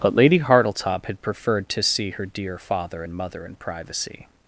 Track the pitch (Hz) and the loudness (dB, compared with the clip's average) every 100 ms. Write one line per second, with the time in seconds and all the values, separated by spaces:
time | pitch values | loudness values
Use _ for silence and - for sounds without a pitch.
0 | 101 98 139 180 131 123 110 - 98 92 | 2 6 6 6 6 6 6 0 -2 -4
1 | - 95 - 101 - 104 98 - - - | -6 -8 -6 -4 0 0 -2 -2 0 0
2 | 101 - 95 - 95 90 - 95 87 85 | -4 -6 -8 -6 -8 -8 -4 -4 -4 -8
3 | 85 87 92 85 85 - - 82 - - | -10 -8 -8 -8 -14 -12 -10 -10 -8 -8
4 | - - - _ | -8 -12 -20 _